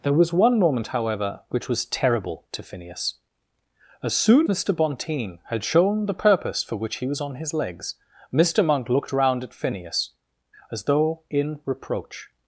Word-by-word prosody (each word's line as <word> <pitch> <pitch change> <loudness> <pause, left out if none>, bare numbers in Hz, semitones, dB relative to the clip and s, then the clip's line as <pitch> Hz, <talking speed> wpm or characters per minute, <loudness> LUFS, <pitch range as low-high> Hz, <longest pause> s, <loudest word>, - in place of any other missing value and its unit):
There 140 - +2
was 170 +2 +4
one 235 +7 +5
moment, 145 - +2
however, 110 -5 -3
which - - -3
was - - 0
terrible - - -1
to - - -6
Phineas. 90 -1 -6 0.9
As - - 0
soon 255 +9 +6
Mister 200 +1 +1
Bonteen 145 - -2
had 115 -2 -2
shown 200 - +3
the 200 - -1
purpose 200 -1 +3
for 115 - -6
which 110 +1 -4
he 130 - -4
was 145 +1 -2
on 145 -2 -5
his 155 +2 -5
legs, 90 - -4 0.4
Mister 165 - +4
Monk 145 -6 +1
looked 135 +3 0
round 130 -2 +2
at 125 - -12
Phineas, 90 -3 -3 0.6
as 110 -2 -6
though 155 +4 +1
in 145 +1 -1
reproach. 135 -1 -6
145 Hz, 170 wpm, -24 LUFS, 115-165 Hz, 0.9 s, soon